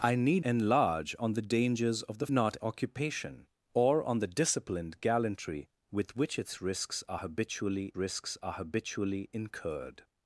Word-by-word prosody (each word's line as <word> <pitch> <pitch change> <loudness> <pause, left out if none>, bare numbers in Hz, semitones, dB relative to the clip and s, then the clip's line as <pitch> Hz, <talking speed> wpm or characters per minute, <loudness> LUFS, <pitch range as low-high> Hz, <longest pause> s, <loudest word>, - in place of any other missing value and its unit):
I 120 0 +6
need 145 +9 +4
enlarge 110 -10 +4
on 115 -2 0
the 115 - 0
dangers 115 0 +2
of 110 -1 -9
the 145 - -2
not 120 -6 +3
occupation, 115 - -4 0.3
or 135 +6 +6
on 120 -2 +1
the 105 - 0
disciplined 85 -2 0
gallantry 110 -10 0 0.2
with - - -3
which - - +1
its - - -5
risks 95 0 -2
are - - -5
habitually 100 +1 -3
risks 95 0 -3
are - - -5
habitually 100 +1 -3
incurred. 110 - -7
110 Hz, 145 wpm, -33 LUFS, 95-120 Hz, 0.3 s, I